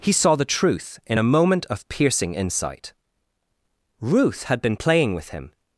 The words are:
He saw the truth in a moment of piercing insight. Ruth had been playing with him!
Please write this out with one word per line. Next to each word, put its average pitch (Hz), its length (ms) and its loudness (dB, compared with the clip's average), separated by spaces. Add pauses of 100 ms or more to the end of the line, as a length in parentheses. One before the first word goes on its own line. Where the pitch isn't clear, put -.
He 202 100 0
saw 165 240 4
the 143 140 -2
truth - 560 -2
in 113 140 0
a 110 120 2
moment 170 360 2
of - 240 -8
piercing 117 440 0
insight. 85 600 -6 (1040)
Ruth 175 440 0
had 123 180 -2
been 110 160 0
playing 160 360 0
with 82 160 -8
him! 80 220 -14 (260)